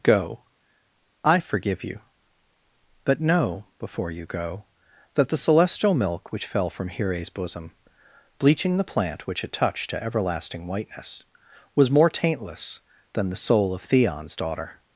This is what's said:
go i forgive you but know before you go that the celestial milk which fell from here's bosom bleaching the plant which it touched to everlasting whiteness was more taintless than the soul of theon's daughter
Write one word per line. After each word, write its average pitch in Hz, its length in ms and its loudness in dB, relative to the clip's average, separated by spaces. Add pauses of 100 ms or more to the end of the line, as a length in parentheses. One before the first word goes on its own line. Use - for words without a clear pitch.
go 104 400 2 (800)
i 170 160 4
forgive 98 440 -4
you - 180 -10 (1040)
but 135 160 0
know 147 460 0 (100)
before 101 320 -6
you 85 160 -8
go 85 400 -8 (480)
that 139 160 2
the 160 80 0
celestial 175 560 4
milk 92 380 -2
which - 160 -6
fell 95 220 -2
from 92 200 -8
here's 90 400 -4
bosom 85 440 -8 (680)
bleaching 156 380 2
the 190 60 0
plant 87 440 -4
which 92 160 -4
it - 80 -8
touched - 400 -2
to - 120 -6
everlasting 90 640 -2
whiteness - 600 -6 (500)
was 135 160 4
more 151 180 6
taintless 117 680 -4 (340)
than 98 160 0
the 90 60 -4
soul 101 380 4
of 92 80 -8
theon's 85 540 2
daughter 80 460 -6 (140)